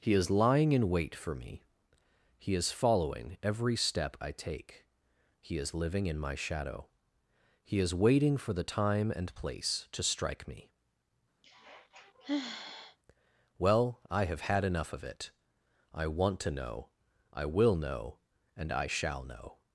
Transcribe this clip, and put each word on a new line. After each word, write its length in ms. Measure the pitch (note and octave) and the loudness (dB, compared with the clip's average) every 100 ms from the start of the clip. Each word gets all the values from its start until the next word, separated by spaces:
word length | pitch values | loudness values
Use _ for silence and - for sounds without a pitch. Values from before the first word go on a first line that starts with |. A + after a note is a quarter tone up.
He 120 | - | 4
is 180 | G2 F2 | 4 4
lying 400 | G2+ A#2 C#3 D#3 | 4 6 6 4
in 180 | C3+ G2+ | 4 4
wait 240 | F2 C#2+ | 2 0
for 220 | - - | -6 -8
me. 260 | C2+ A#1 - _ _ _ _ _ _ _ _ | -8 -8 -14 _ _ _ _ _ _ _ _
He 160 | - | -2
is 160 | F2+ F2 | 0 -2
following 680 | - A#2+ G#2 D#2 - A#1+ F#2 | 2 4 4 2 -4 -10 -6
every 320 | G#2 A2 A#2+ | -4 0 0
step 420 | A#2 - F2 D2 - | 0 0 0 -4 -6
I 120 | C#2+ | -10
take. 560 | - - D2 - - _ _ _ _ _ _ | -8 -8 -8 -10 -20 _ _ _ _ _ _
He 200 | - D#2+ | -6 -4
is 160 | C#2 | -4
living 320 | E2 E2 G2 F#2+ | -2 -2 0 0
in 100 | D2+ | -2
my 160 | D2 | -4
shadow. 540 | C2+ - D#2+ C#2+ G#1+ - _ _ _ _ _ _ _ | -6 -4 -4 -4 -8 -14 _ _ _ _ _ _ _
He 140 | - G2+ | -2 0
is 160 | F2+ | 2
waiting 440 | F2 A2 C#3 D3 C#3 | 4 6 6 4 2
for 140 | - | -2
the 120 | F2+ | -4
time 480 | F2 - G#2 G#2 G#2+ | -2 0 2 2 0
and 220 | - F2+ | -2 -6
place 560 | - C#2+ A1+ - - - | -4 -6 -4 -4 -6 -8
to 100 | - | -4
strike 460 | - - D2 C#2 - | -4 -2 -4 -4 -10
me. 240 | - - _ _ _ _ _ _ _ - - - - _ - - _ - C#4+ B3 A3+ - - - _ _ _ _ _ _ _ | -14 -16 _ _ _ _ _ _ _ -20 -20 -20 -20 _ -20 -20 _ -4 -4 -4 -10 -12 -16 -18 _ _ _ _ _ _ _
Well, 420 | F#2 A2 B2 A#2 - | 4 4 2 -4 -4
I 160 | G2 F2+ | 0 0
have 160 | D#2 | -2
had 240 | - G2+ F#2+ | 0 2 2
enough 260 | F2 D#2+ | 0 -2
of 100 | D2 | -8
it. 300 | C2 - - _ _ _ _ _ _ | -10 -12 -16 _ _ _ _ _ _
I 140 | D#2+ D#2+ | -4 -2
want 320 | D#2+ F#2+ F#2+ | 2 2 2
to 100 | - | -4
know, 400 | C#2 A#1+ A1 - _ _ _ _ | -4 -6 -8 -12 _ _ _ _
I 140 | - D2 | -6 -2
will 300 | E2+ A#2 F2 | 4 4 4
know, 420 | D2 C2+ A#1 - _ _ _ | 0 -4 -8 -12 _ _ _
and 160 | - D#2+ | -8 -4
I 180 | C2 C#2 | -2 -2
shall 360 | - D#2+ C2+ | -2 -4 -4
know. 380 | C2 A#1 - - _ | -8 -12 -16 -18 _